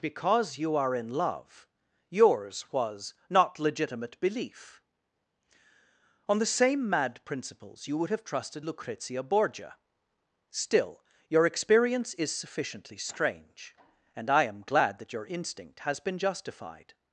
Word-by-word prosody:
"Because 175 - +1
you 155 +1 -1
are 130 -3 +2
in 115 -2 -5
love; - - -4 0.4
yours 100 - +4
was 100 -2 -3 0.2
not 185 -3 +5
legitimate 150 -6 -2
belief. 190 +7 -4 1.5
On 205 +1 +4
the 225 - +2
same 255 +2 +3
mad 130 -9 +1
principles 125 -7 -10
you 145 +1 -2
would 170 +1 -1
have 220 0 -2
trusted 155 -7 -6
Lucrezia 130 -5 -7
Borgia. 205 +11 0 0.7
Still, 470 +3 +1 0.3
your 160 +1 +6
experience 240 +6 +3
is 155 -3 -2
sufficiently - - -7
strange, 80 -1 -4 0.4
and - - -9
I - - +7
am 100 -1 -9
glad - - +3
that - - -14
your 105 - -7
instinct 175 -1 -8
has 145 -1 -3
been 185 +4 -4
justified. 185 - -6
160 Hz, 130 wpm, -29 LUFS, 125-205 Hz, 1.5 s, I